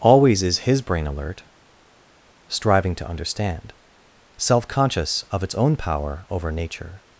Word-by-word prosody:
Always 125 Hz, -3 st, +8 dB
is 90 Hz, -1 st, +2 dB
his 130 Hz, +7 st, +2 dB
brain 85 Hz, -10 st, -3 dB
alert, 70 Hz, -1 st, -8 dB, 1.0 s
striving 95 Hz, -3 st, +2 dB
to -, -, -10 dB
understand, 85 Hz, +2 st, -5 dB, 0.6 s
self 120 Hz, -1 st, +3 dB
conscious 90 Hz, -, 0 dB
of 100 Hz, -1 st, -3 dB
its 95 Hz, -, -4 dB
own 140 Hz, +7 st, +3 dB
power 75 Hz, -, -5 dB
over 85 Hz, -4 st, -4 dB
nature. 85 Hz, +3 st, -9 dB
90 Hz, 135 wpm, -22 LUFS, 80-115 Hz, 1.0 s, Always